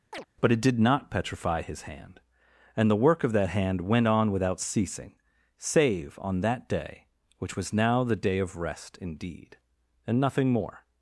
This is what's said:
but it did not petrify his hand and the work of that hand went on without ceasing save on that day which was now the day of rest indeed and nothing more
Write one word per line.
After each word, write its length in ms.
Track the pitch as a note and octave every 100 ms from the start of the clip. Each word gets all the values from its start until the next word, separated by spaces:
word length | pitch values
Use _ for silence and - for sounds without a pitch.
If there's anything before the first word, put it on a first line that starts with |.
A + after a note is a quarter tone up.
| _ E4+ - _
but 100 | A#2+
it 100 | A#2
did 180 | C3 A#2+
not 320 | A2 C#3 -
petrify 500 | G#2 - - F2 D#2+
his 220 | D#2 D2+
hand 380 | - C#2+ F#2 - _ _ _ _ _
and 140 | - A2
the 120 | G#2
work 240 | C3+ E3
of 80 | C3+
that 160 | G#2+ F#2
hand 320 | G2+ F#2+ F#2
went 260 | F2+ A#2 A2+
on 240 | A2 A2
without 300 | G2 F#2 F#2
ceasing 540 | - A#2 G2 - - _ _ _ _ _
save 600 | - E3+ C#3+ F#2 C#2+ -
on 180 | G2 F#2
that 300 | G#2 B2 -
day 380 | F2+ D2 - _ _ _ _
which 180 | G#2
was 160 | - F2+
now 320 | G#2 A2+ B2
the 120 | B2+
day 240 | G2+ G2+ F#2+
of 160 | F#2
rest 420 | E2+ E2 - - -
indeed 600 | F#2 D2+ F2+ D2+ - - _ _ _ _ -
and 120 | A#2+
nothing 320 | C#3 - C3
more 340 | A#2+ E2+ - _ _